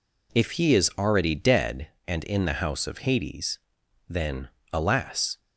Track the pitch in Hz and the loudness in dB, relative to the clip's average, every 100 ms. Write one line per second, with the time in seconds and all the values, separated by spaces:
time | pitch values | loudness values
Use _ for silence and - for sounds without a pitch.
0 | _ _ _ 117 - - 170 110 82 - | _ _ _ 0 0 0 4 4 4 0
1 | 101 104 82 76 127 117 58 64 69 _ | 2 2 2 0 4 2 2 -6 -10 _
2 | - 87 - 101 87 69 82 69 - - | -6 -6 -2 0 0 0 -2 -4 -6 -4
3 | 127 127 139 69 - - _ _ _ _ | 0 0 -2 -8 -8 -8 _ _ _ _
4 | - 85 76 65 65 _ _ 80 82 113 | -6 -4 -2 -4 -8 _ _ -2 0 0
5 | 76 - - - _ | -2 -6 -6 -8 _